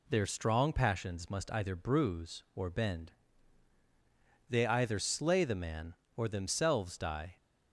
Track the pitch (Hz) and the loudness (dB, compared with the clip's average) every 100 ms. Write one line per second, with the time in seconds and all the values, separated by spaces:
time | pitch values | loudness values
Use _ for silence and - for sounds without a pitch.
0 | _ 113 98 - 113 113 147 - 123 92 | _ 0 2 0 2 4 4 4 2 2
1 | 95 85 87 98 - 110 98 90 113 147 | -4 -8 -6 -6 -4 -4 -2 -4 0 2
2 | 127 85 82 - _ - 92 90 110 82 | 2 -2 -8 -14 _ -6 -4 -2 -2 -2
3 | 82 _ _ _ _ _ _ _ _ _ | -8 _ _ _ _ _ _ _ _ _
4 | _ _ _ _ _ 120 117 120 120 101 | _ _ _ _ _ 2 4 4 2 0
5 | - - 151 185 147 98 82 78 82 - | -2 0 2 4 4 0 -2 -6 -8 -14
6 | _ - 113 101 95 - 160 131 90 - | _ -4 -2 -2 -2 0 2 2 -2 -6
7 | 87 76 82 - _ _ _ | -6 -4 -8 -14 _ _ _